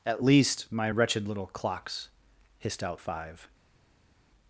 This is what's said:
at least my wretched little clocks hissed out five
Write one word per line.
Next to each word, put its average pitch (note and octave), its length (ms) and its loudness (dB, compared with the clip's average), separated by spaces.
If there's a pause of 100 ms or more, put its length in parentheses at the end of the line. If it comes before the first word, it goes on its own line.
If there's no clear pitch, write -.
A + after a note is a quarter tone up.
at A#2 200 -2
least C3+ 480 6
my A2 180 -2
wretched A2 400 2
little G2+ 200 -6
clocks - 600 -8 (500)
hissed - 240 -6
out F2 180 -6
five D#2+ 500 -10 (1000)